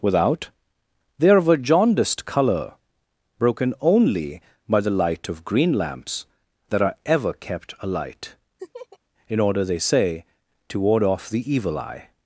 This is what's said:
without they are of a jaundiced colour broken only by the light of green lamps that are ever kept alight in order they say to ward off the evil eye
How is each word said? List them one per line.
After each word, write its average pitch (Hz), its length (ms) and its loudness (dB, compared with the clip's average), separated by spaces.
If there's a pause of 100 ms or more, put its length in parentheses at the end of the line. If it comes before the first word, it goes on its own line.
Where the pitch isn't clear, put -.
without 98 480 0 (680)
they 160 100 6
are 202 80 8
of 175 100 2
a 165 100 6
jaundiced 156 680 2
colour 95 480 -2 (640)
broken 120 420 0
only 123 640 2 (260)
by 107 140 4
the 104 80 -2
light 87 400 -2
of 82 160 -10
green 151 280 0
lamps 76 520 -6 (440)
that 101 120 0
are 98 140 0 (100)
ever 131 280 0
kept - 500 -10
alight 85 540 -8 (920)
in 110 120 -2
order 98 240 2
they 90 160 -2
say 90 440 0 (440)
to 101 120 -6
ward 107 220 2
off 95 260 0
the 120 240 -4
evil 98 260 -2
eye 60 320 -14 (160)